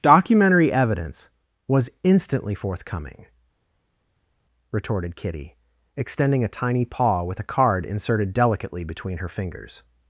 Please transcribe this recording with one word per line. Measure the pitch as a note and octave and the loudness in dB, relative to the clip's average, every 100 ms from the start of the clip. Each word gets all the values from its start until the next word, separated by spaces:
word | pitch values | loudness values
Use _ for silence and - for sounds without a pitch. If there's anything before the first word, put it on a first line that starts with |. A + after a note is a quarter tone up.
"'Documentary | D3 D#3+ - A3 G3 F3+ D#3+ | 8 6 6 4 6 6 4
evidence | C3 A#2+ G#2 D#2+ - - _ _ _ - | 2 2 0 -4 -12 -18 _ _ _ 0
was | C3+ B2 _ | 0 0 _
instantly | F3+ F#3+ - C3 G#2 | 4 4 2 -4 -4
forthcoming,'" | G2+ G2+ F2 - F2 D2 - F2 _ _ _ _ _ _ _ _ _ _ _ _ _ _ | -6 -6 -8 -8 -10 -10 -18 -20 _ _ _ _ _ _ _ _ _ _ _ _ _ _
retorted | G#2+ - G#2 F2 | -6 -2 -4 -4
Kitty, | - G2 D#2+ C#2 _ _ _ _ - | -6 -8 -8 -14 _ _ _ _ -8
extending | - - C#3 C3+ | -6 0 0 2
a | A2 | 0
tiny | - B2 B2 A#2+ | -2 -2 -2 -2
paw | - B2 F2+ | 0 0 2
with | F2 F#2 | -2 -6
a | G2+ | -6
card | - B2+ F#2+ | 0 2 2
inserted | E2 G#2 - A2 G2 | -4 -6 -2 -2 0
delicately | A2 A#2+ G#2 - F2 | 2 2 0 -6 -10
between | E2 E2 F#2+ F2 | -10 -8 -8 -8
her | F2 | -8
fingers. | - F#2 C#2+ G#1 - _ _ | -6 -8 -10 -16 -20 _ _